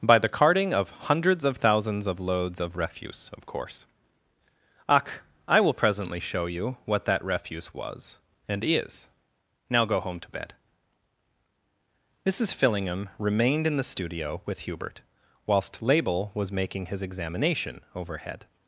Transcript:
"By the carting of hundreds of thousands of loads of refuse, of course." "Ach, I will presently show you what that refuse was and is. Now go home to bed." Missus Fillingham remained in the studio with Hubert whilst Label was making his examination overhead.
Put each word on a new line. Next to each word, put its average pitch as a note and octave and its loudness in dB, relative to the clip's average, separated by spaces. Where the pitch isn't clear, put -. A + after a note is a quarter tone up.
"By A#2 10
the A2 4
carting F3+ 4
of G2 2
hundreds E3 0
of C3 2
thousands G#2+ 2
of F#2 -2
loads F2+ -2
of E2+ -4
refuse, - -6
of - -20
course." - -10
"Ach, - 6
I F#3+ 6
will F3 2
presently G2 0
show F2 -4
you F#2 -4
what G#2 0
that G2 2
refuse F2 -4
was - -10
and G2+ -2
is. - -2
Now A#2+ 4
go G#2 0
home F2+ -6
to - -18
bed." - -10
Missus F#3+ -2
Fillingham G2 0
remained A#2 2
in D3+ 0
the C#3 -2
studio E2 -6
with G2+ -4
Hubert - -8
whilst - 2
Label A2 2
was G2 -2
making F#2+ -2
his F#2+ -6
examination F#2 -4
overhead. F2 -8